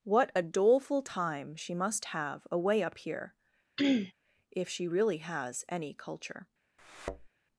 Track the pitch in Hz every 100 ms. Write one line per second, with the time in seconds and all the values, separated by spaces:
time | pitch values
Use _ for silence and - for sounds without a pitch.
0 | 208 214 262 185 165 190 202 262 269 285
1 | 269 - 170 143 139 156 - 175 196 214
2 | - 165 147 143 - 175 185 214 165 -
3 | 165 - - _ _ _ _ - 285 254
4 | 190 _ _ _ _ 185 175 - 175 175
5 | 220 156 160 160 123 123 - 175 147 -
6 | - 151 - - 190 _ _ _ - -
7 | - 95 - _ _